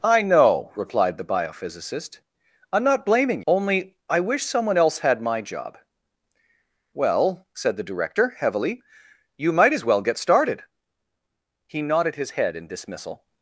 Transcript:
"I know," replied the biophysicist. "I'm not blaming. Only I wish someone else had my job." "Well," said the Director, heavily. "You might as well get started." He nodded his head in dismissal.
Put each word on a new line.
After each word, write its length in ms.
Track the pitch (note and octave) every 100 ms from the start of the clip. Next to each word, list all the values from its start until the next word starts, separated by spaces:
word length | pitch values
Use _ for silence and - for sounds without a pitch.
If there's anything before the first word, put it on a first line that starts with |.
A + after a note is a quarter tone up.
"I 200 | A3 A3+
know," 480 | G3 E3+ B2 D#2+ -
replied 440 | - F#2+ A#2 F#2 E2+
the 60 |
biophysicist. 960 | E2 F#2+ D#2+ - F2+ E2 - D3 - - _ _ _ _ _
"I'm 100 | G3+
not 220 | C4 C4+
blaming. 380 | - A#3 C4+ D#3+ E2+
Only 500 | F#3 G3 F#3+ F#3+ _ -
I 100 | E3+
wish 240 | F#3 C4+
someone 340 | - B3 A3 F3+
else 220 | D#3+ -
had 220 | C#3+ A#2
my 200 | A2+ A2+
job." 360 | G#2 D#2+ - - _ _ _ _ _ _ _ _ _ _ _
"Well," 540 | C#3 B2+ F2+ E3+ F3+ _
said 220 | - B2 G2+
the 100 | F#2+
Director, 440 | F2+ D#2+ - B3
heavily. 520 | - C3 G2+ C3+ A#3+ _ - _ _ _ _
"You 160 | D#3+
might 220 | E3 A#3
as 100 | C#4+
well 180 | A#2 G#2
get 160 | G2+ A2+
started." 460 | - G3+ D4+ A2+ - _ _ _ _ _ _ _ _ _ _
He 160 | D#3
nodded 320 | D3 D#3 E3 D3
his 160 | C3+
head 240 | - G2+ D#2+
in 100 | E2
dismissal. 640 | F#2 - F2 E2+ F#2 _ _